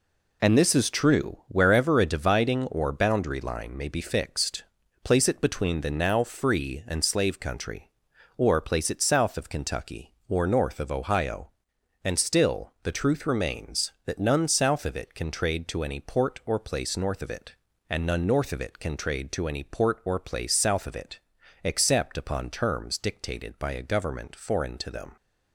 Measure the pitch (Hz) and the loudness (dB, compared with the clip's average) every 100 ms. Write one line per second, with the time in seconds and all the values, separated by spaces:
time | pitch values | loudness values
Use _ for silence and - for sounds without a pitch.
0 | _ _ _ _ 107 113 175 143 - - | _ _ _ _ 6 6 6 4 2 2
1 | 147 117 92 - _ 95 92 110 143 143 | 4 4 2 -10 _ 6 8 8 6 4
2 | 85 80 92 104 117 127 127 80 73 71 | 4 2 4 4 4 0 -2 -2 -2 2
3 | 104 110 80 67 62 58 57 65 71 82 | 2 2 0 -4 -4 -6 -8 -8 -6 -6
4 | - 113 - - - - - _ _ _ | -2 -2 -2 -4 -4 -6 -16 _ _ _
5 | - 123 - - 147 - 92 82 73 73 | 4 4 4 2 -2 0 0 0 -2 0
6 | 90 110 120 - 135 95 69 65 - 80 | 2 2 -2 -2 0 0 -2 -8 -6 -2
7 | - 101 98 - 69 60 - 57 _ _ | 0 0 0 -2 -8 -8 -10 -12 _ _
8 | _ _ - - 123 80 - 82 - 98 | _ _ -20 0 2 2 2 -2 0 -2
9 | - 147 110 - - 78 69 62 - 55 | 2 4 2 -2 -6 -6 -4 -6 -8 -14
10 | - _ - 92 87 123 80 - 73 67 | -16 _ -2 0 2 2 0 -2 -6 -4
11 | 73 101 69 50 - _ _ _ _ _ | 0 0 0 -6 -12 _ _ _ _ _
12 | 98 87 - 123 104 53 - _ 92 - | -2 0 2 4 4 0 -8 _ -6 0
13 | 139 151 156 120 82 87 104 - - _ | 0 0 0 0 0 -4 -6 -4 -4 _
14 | - - 104 147 165 - 135 147 - 65 | -8 0 2 4 2 2 2 0 -4 -6
15 | - - 82 - 85 82 82 85 73 69 | -10 -6 -6 -2 -2 -2 -4 -4 -4 -6
16 | - 131 131 - - 110 - 69 - 87 | -4 0 -2 -4 -4 -4 -2 -6 -4 -2
17 | 95 98 73 57 - _ _ _ _ 80 | -2 -4 -8 -10 -12 _ _ _ _ -2
18 | 82 85 87 135 - 67 65 - 85 73 | 0 0 2 0 0 -6 -8 -6 -6 -4
19 | - 69 67 - 82 71 67 - 113 110 | -4 -4 -6 -6 -4 -6 -10 0 0 0
20 | 92 92 - 60 60 - 107 98 - - | -4 -4 -4 -8 -2 0 2 0 -2 -10
21 | - - _ _ - _ 92 - - 131 | -12 -20 _ _ -20 _ -4 0 2 2
22 | - - - 69 62 - 117 64 57 - | 0 -8 -4 -6 -4 -2 -2 -2 -6 -4
23 | 104 - - 60 57 - 71 65 64 104 | -6 -6 -10 -8 -10 -6 -6 -6 -2 -2
24 | 85 64 58 - - 98 65 60 - - | -2 -6 -10 -14 -2 -2 -2 -6 -10 -10
25 | - - _ _ _ | -12 -18 _ _ _